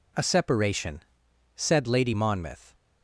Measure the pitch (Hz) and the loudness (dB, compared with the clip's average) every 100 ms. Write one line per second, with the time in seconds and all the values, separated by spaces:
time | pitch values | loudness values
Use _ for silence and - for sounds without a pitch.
0 | _ - - 180 - 120 104 98 87 71 | _ -6 0 0 2 2 2 -2 -6 -12
1 | _ _ _ _ _ - - 156 117 123 | _ _ _ _ _ -10 0 0 2 2
2 | 123 104 110 98 80 - - _ _ _ | 2 0 0 -2 -6 -12 -20 _ _ _